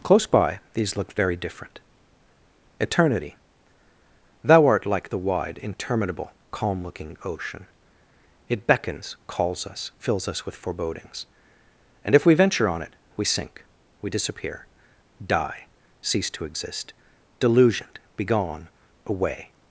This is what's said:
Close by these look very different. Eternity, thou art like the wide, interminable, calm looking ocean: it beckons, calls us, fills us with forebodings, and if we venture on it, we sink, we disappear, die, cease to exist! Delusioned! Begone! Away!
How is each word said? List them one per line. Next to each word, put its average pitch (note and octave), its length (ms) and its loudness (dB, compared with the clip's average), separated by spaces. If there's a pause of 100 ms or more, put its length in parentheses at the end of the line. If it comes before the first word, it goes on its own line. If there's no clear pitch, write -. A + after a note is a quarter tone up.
Close G#3+ 220 6
by F2+ 340 4 (140)
these G#2+ 240 -4
look G2 160 -6
very F#2 220 2
different. - 440 -12 (1000)
Eternity, G#2+ 580 0 (1040)
thou D3+ 220 8
art A2 220 4
like G2+ 220 -2
the A2+ 80 -4
wide, F2+ 440 -2
interminable, G2 720 -4 (160)
calm G2 320 -4
looking E2 420 -12
ocean: - 440 -10 (840)
it A2+ 160 -2
beckons, F#2 500 0 (120)
calls F2+ 400 -4
us, - 320 -12
fills G#2 280 -2
us F2 160 -6
with - 120 -10
forebodings, - 720 -8 (760)
and G#2+ 120 4
if C#3+ 100 6
we E3+ 80 8
venture E3+ 340 4
on E2 140 -2
it, - 120 -12 (220)
we G#2 100 -2
sink, - 420 -6 (340)
we G2+ 80 -6
disappear, - 560 -6 (580)
die, D#2+ 440 -2 (340)
cease - 300 -4
to - 140 -10
exist! - 500 -10 (440)
Delusioned! A#2+ 600 4 (160)
Begone! F2+ 540 -4 (360)
Away! F2+ 460 -4 (180)